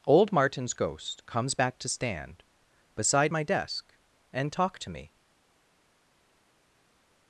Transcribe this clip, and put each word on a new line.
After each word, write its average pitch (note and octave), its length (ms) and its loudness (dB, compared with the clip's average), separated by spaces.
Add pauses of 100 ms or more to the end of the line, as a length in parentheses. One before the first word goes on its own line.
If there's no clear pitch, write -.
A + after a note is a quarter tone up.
Old F3+ 240 8
Martin's C3+ 420 0
ghost - 520 -6
comes B2 280 -2
back B2+ 260 -2
to B2 100 -6
stand D#2 540 -6 (520)
Beside D3 380 2
my D#3+ 120 -2
desk - 500 -4 (400)
and C#3+ 180 -4
talk F#3 280 -2
to - 100 -12
me. D2 220 -12 (2250)